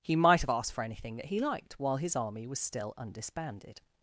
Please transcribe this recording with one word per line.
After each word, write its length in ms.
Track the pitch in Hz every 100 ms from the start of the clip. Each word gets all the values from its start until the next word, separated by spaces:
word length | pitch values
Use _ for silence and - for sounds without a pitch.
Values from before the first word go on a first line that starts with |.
He 140 | -
might 260 | 160 170 175
have 100 | -
asked 240 | 117 -
for 100 | -
anything 340 | 113 110 117 113
that 100 | 143
he 120 | 202
liked 400 | 285 240 - -
while 180 | 135 135
his 180 | 170
army 320 | 135 110 110 117
was 140 | 135
still 340 | - 123 104 -
undisbanded. 840 | 117 110 - - 160 101 - 104 _ _